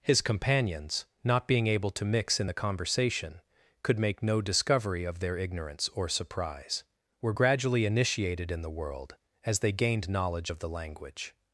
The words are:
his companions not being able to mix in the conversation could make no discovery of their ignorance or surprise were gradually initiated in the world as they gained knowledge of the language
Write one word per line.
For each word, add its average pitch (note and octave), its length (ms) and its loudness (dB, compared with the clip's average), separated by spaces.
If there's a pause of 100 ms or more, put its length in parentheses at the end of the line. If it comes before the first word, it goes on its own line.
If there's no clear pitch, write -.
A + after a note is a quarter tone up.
his - 200 4
companions G#2 840 0 (180)
not B2 240 2
being A#2+ 200 4
able G#2 240 2
to - 140 -4
mix G#2+ 340 0
in F#2+ 100 0
the F2 60 -4
conversation F#2+ 880 -2 (420)
could A2 160 2
make G#2 240 0
no A2 180 2
discovery G2 640 0
of F2 140 -4
their F2+ 180 -2
ignorance E2+ 520 -4
or F2+ 200 -4
surprise D#2 760 -6 (360)
were A2+ 120 0
gradually B2+ 540 4
initiated G2 680 0
in E2 100 -2
the D#2+ 80 -6
world D2 460 -8 (300)
as A2 140 0
they G#2+ 120 2
gained G#2+ 380 0
knowledge F2 420 -2
of E2 100 -6
the E2+ 100 -6
language D#2 680 -10 (200)